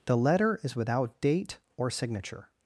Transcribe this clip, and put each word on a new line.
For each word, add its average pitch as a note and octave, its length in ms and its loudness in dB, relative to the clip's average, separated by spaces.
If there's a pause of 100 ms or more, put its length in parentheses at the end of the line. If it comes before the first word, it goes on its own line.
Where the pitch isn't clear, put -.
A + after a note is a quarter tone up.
The B2 120 4
letter F#3 460 2
is B2+ 120 -6
without A#2 460 -2
date D3+ 380 0 (180)
or B2 140 0
signature. - 600 -6 (140)